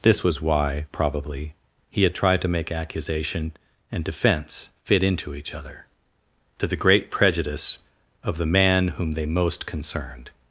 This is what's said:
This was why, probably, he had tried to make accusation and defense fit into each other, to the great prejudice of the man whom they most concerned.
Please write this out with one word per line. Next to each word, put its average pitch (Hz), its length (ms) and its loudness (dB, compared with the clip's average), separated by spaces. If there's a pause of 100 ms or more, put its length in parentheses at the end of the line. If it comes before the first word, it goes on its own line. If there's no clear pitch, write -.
This 110 220 4
was 80 180 0
why, 76 500 0
probably, 73 640 -4 (340)
he 98 140 2
had 92 120 2
tried 92 260 2
to 90 60 -2
make 85 240 -2
accusation 80 800 -4 (380)
and 85 120 -4
defense - 680 0 (140)
fit 92 200 4
into 87 320 0
each 71 180 -10
other, - 340 -12 (720)
to 98 100 -2
the 87 80 0
great 95 360 4
prejudice 80 680 0 (440)
of 85 140 -4
the 82 80 -2
man 92 440 4
whom 82 220 -4
they 76 140 -4
most 82 400 0
concerned. 71 680 -8 (180)